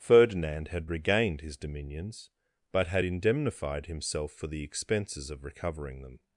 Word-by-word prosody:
Ferdinand 85 -10 +7
had 85 -2 -5
regained 85 0 +3
his 75 -2 -10
dominions, 75 +7 -9 0.4
but 95 -1 +3
had 90 0 +2
indemnified 90 - 0
himself 75 -2 -3
for - - -9
the 75 -1 -6
expenses 75 -2 -3
of 70 -2 -11
recovering 70 -3 -7
them. 65 -1 -17
80 Hz, 140 wpm, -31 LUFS, 75-95 Hz, 0.4 s, Ferdinand